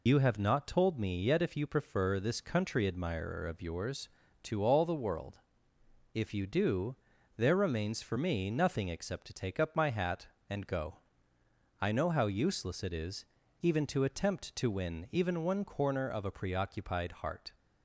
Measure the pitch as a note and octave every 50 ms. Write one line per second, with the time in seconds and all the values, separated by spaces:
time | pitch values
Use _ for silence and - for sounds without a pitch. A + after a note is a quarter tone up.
0 | _ A#2 C#3 C#3+ C3+ C3 A2 G#2+ G2+ G#2+ A#2+ C#3+ - - - F3+ F#3 F#3+ E3 B2+
1 | G#2 F#2+ F2+ F2 F#2 A#2 D3 E3+ F3 D#3+ - D3 D3 - - D3 - - - G#2
2 | F#2+ F#2 G2 G2 F#2 A2+ A#2 - - - - F3 F#3 - - C3 G#2 F#2+ F2 F2+
3 | F2+ E2+ E2+ D#2+ E2 F2 F2 E2+ E2 E2+ E2 - E2+ E2 E2 F2 G2 B2 C#3 -
4 | - - _ _ _ _ _ _ - - A2+ G2+ G2+ A2+ C3+ D3+ E3+ E3 E3 D3
5 | A#2+ G#2 E2+ D#2 C2+ - - - _ _ _ _ _ _ _ _ - - - -
6 | - _ _ A2 A2 - - G2+ G2 F#2+ - E3+ G#3 E3+ G#2 F2+ F#2 A#2+ C3+ _
7 | _ _ _ _ _ _ _ - A2+ C3+ F3 G3 G3+ F3 B2 A2 G#2 G#2 A2 -
8 | - - A2+ A#2+ D#3 F#3 D3 G2 F#2+ G2 A2 C#3 F3+ F3+ - A#2 G2 F2+ E2 -
9 | - - F2+ - _ - - - - F#2+ - - D#3 D#3 - E3 D#3 D3 A2+ G#2+
10 | F2+ F2 F2+ - - - _ _ _ _ G2+ G2+ F2+ - F#2 E2+ D2+ D#2 - -
11 | _ _ _ _ _ _ _ _ _ _ _ _ _ _ _ _ G2 G2+ G#2+ B2
12 | D#3+ F3 E3 D3 A#2 G#2 G2 G2 C3+ G3 - - - F#2 - - - F2+ F2 D#2+
13 | D#2+ F2+ G2 - - _ _ _ _ _ _ _ - E3+ D#3 D#3 D3 - - C#3
14 | C3+ C3+ - - - G3+ G3 - - - _ - - A#2+ G2 F#2+ F2+ E2+ E2+ E2
15 | E2+ - - F3 F3+ F3+ F3+ E3+ D#3+ F3+ F#3+ G3+ G3 - - - C#3+ C#3 C3+ C3+
16 | C3 C3 - A2 G2 G2 - - - F#2 F2+ F#2 G2 - - G#2 - - F#2 F2
17 | F2 E2+ - - - D#2 D#2+ - _ - _ _ _ _ _ _